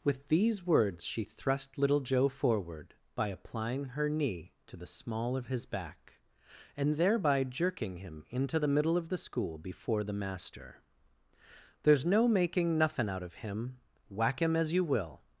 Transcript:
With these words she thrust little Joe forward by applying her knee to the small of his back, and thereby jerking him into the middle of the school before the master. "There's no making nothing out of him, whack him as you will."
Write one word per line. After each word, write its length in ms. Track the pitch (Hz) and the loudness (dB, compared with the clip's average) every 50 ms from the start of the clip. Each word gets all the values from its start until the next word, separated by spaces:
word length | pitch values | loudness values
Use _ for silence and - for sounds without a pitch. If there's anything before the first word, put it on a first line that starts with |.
| _ | _
With 260 | 147 135 127 - - | 0 -2 -2 0 0
these 360 | 151 175 208 233 226 190 175 | 2 2 4 2 0 -2 0
words 380 | 175 165 131 110 101 87 85 - | 4 4 6 4 4 0 -4 -8
she 180 | - - 117 104 | -6 -4 -4 -6
thrust 540 | - - - - 135 135 139 - - - | -6 -10 -4 -2 -2 0 0 -4 -8 -2
little 220 | 139 139 135 143 147 | 0 2 2 2 2
Joe 280 | 131 120 131 127 135 | 2 2 2 4 4
forward 680 | 139 - - - 123 113 104 87 85 82 78 76 - - _ _ _ _ | 2 0 0 2 2 2 2 0 -4 -10 -10 -12 -16 -20 _ _ _ _
by 140 | - 110 | -2 -2
applying 580 | 104 95 - _ - - 113 110 117 123 135 143 | -2 -2 -6 _ -8 -6 -4 -2 -2 -2 -4 -6
her 240 | 127 120 147 151 151 | -6 -4 -2 -2 0
knee 440 | 151 156 151 120 92 85 82 - _ _ _ | 0 0 0 0 -2 -4 -8 -14 _ _ _
to 100 | - - | -16 -12
the 120 | 85 87 | -12 -10
small 500 | - - - - 117 110 110 117 123 127 | -10 -10 -10 -6 -4 -4 -2 -2 -2 -2
of 100 | 131 123 | -4 -4
his 180 | 107 127 120 107 | -4 -4 -6 -4
back, 540 | - - 98 87 78 76 _ _ - - _ _ _ _ _ _ - - - - - _ | -4 -6 -6 -6 -6 -12 _ _ -20 -20 _ _ _ _ _ _ -20 -20 -20 -20 -16 _
and 200 | 147 139 147 151 | -2 -2 0 0
thereby 480 | 143 170 190 226 220 175 147 139 135 135 | 2 2 2 2 2 2 2 2 2 0
jerking 540 | 131 127 - 165 185 - - 117 95 92 | -2 -2 -2 -2 -2 0 -4 -6 -6 -6
him 280 | 87 95 87 78 78 78 _ | -8 -10 -10 -10 -12 -12 _
into 280 | - 127 139 131 - | -2 -2 -2 0 0
the 100 | 160 151 | 0 0
middle 300 | 147 143 147 151 160 165 | 2 2 2 2 2 0
of 120 | 175 165 160 | 0 -2 -4
the 80 | 180 | -6
school 400 | 170 - - - 127 104 85 80 | -6 -6 -4 -4 -2 -2 -2 -4
before 460 | 78 82 92 92 - - - 113 107 104 | -8 -8 -10 -10 -8 -4 -2 -2 0 0
the 100 | 101 101 | -2 -4
master. 680 | 101 101 98 95 87 - - - - 65 64 - - _ _ _ _ _ _ _ _ _ _ _ _ - - - - - - _ _ - | -4 -4 -4 -6 -6 -10 -12 -14 -14 -16 -18 -20 -20 _ _ _ _ _ _ _ _ _ _ _ _ -20 -20 -20 -20 -20 -20 _ _ 6
"There's 220 | 151 151 131 131 | 6 6 6 6
no 220 | 170 190 220 240 | 2 4 4 4
making 500 | 240 220 190 180 170 - 180 170 170 165 | 4 4 2 2 2 0 0 0 2 2
nothing 320 | 156 156 156 - - 117 101 | 2 2 2 0 -2 -2 -2
out 140 | 95 92 90 | -2 -4 -6
of 120 | 87 - | -8 -10
him, 440 | - - 107 101 107 117 127 127 - _ _ _ _ _ _ | -8 -6 -4 -4 -4 -4 -6 -8 -12 _ _ _ _ _ _
whack 320 | 98 101 110 120 123 - | -2 0 0 0 2 0
him 140 | 165 165 160 | 0 2 2
as 180 | 165 165 151 165 | 0 0 2 0
you 100 | 185 180 | 0 2
will." 380 | 151 139 110 87 80 69 - _ _ _ _ | 2 2 0 0 -4 -10 -16 _ _ _ _